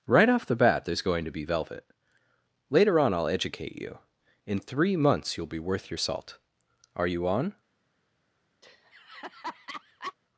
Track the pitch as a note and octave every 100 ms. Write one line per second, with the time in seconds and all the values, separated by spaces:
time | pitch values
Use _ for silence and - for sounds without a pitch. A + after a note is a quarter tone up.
0 | - C3 A3+ B3 - A#2+ B2 D2+ - E2+
1 | G2 E2+ D#2+ D#2 D2+ E2 D2+ - _ _
2 | _ _ _ _ _ _ _ D3 G#3 E3
3 | C3 F2+ D#2+ F#2 - - D#2+ - - -
4 | _ _ _ _ - G2+ - B2+ F#3+ F3+
5 | C#3+ F2+ C2+ - D#2 D#2+ E2+ F#2+ - E2
6 | - - - - _ _ _ _ _ -
7 | F2+ F2 F2 G2+ F3+ - _ _ _ _
8 | _ _ _ _ _ _ - _ _ -
9 | - - D#4+ - - - - D4+ _ _
10 | - _ _